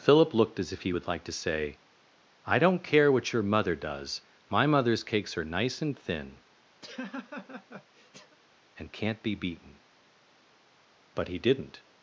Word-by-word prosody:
Philip 160 +3 +7
looked 110 -2 +2
as 95 0 -4
if 95 - -9
he 95 - -2
would 85 -1 -4
like - - -4
to - - -9
say: 75 -3 -3 0.7
"I - - +4
don't 180 +1 +4
care 145 -3 +7
what 125 -2 +2
your 115 -3 +1
mother 100 -3 +2
does; 70 -1 -7 0.3
my - - +4
mother's 135 -6 +3
cakes 105 -6 -2
are 85 - -1
nice 110 - -2
and 145 -5 -3
thin, 70 -6 -7 2.4
and - - -14
can't 110 +1 -5
be 110 - -2
beaten;" 90 -4 -8 1.4
but - - -4
he 90 0 -6
didn't. - - 0
105 Hz, 150 wpm, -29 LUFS, 85-135 Hz, 2.4 s, Philip